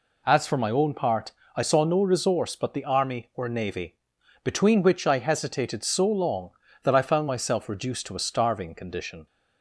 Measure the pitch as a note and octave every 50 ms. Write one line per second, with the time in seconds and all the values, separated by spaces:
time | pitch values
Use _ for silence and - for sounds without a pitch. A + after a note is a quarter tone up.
0 | _ _ _ _ _ B2+ C#3 D3+ - - D#3 C3+ A#2 G#2 A2+ C3+ D3+ D3+ C3+ -
1 | - B2 A2+ G#2+ - - _ _ _ _ _ - A#2+ - - D#3 D#3 D#3+ F3 F#3+
2 | G3+ F#3 F#3 E3 - G3 F3+ E3 A#2+ - - - - B2 - C#3+ C3 D3 C3 C3+
3 | C3+ C3 B2+ A#2+ - _ _ - B2 A#2+ A#2+ A#2 A2 G2+ F#2 F#2+ F2 D#2 _ _
4 | _ _ _ _ _ _ _ _ _ B2 - - F#3+ G#3 A3+ G#3 E3 F#3 F3+ -
5 | - D#3+ C#3 C3 A2 D3+ D#3 - - C3+ - C#3+ B2 - - G#2 - - - -
6 | F#3 G#3 G#3+ F#3+ F3+ D#3 A2 F#2 F2+ F2+ _ _ _ _ - _ _ - C3 C3+
7 | C3 - D#3+ D3+ D3+ D3 C3 A#2 - - B2 G#2+ - - G#2+ F#2 - B2+ A#2+ -
8 | - - G2 F2+ - - - - A2+ A#2 A2+ G2+ F#2 E2 F2 - - F2+ F2 F2
9 | - - - E2 D#2 _ _ _ _ _ _ _